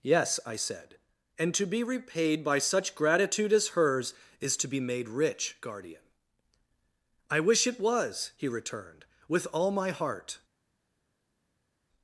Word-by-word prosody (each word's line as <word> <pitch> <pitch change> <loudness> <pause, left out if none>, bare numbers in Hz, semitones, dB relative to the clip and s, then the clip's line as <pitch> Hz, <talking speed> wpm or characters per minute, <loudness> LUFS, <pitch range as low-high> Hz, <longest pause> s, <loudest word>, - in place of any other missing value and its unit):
"Yes," - - +3
I - - -7
said; - - -5 0.4
"and 165 +2 0
to 200 +4 +2
be 220 +5 -1
repaid 165 -12 -1
by 145 -1 +2
such 190 +8 +1
gratitude 195 +7 +3
as 210 -3 +3
hers 130 -6 +2 0.2
is 135 -1 +1
to - - 0
be 135 +1 -3
made 125 -2 -4
rich, 140 +9 -1
guardian." - - -12 1.3
"I 150 - +3
wish 230 +8 +5
it 245 -1 -3
was," 225 +3 0
he 145 - -5
returned, 105 - -8 0.2
"with 175 +3 0
all 175 +5 +2
my 195 -1 -1
heart." - - -6
165 Hz, 140 wpm, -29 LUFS, 140-205 Hz, 1.3 s, wish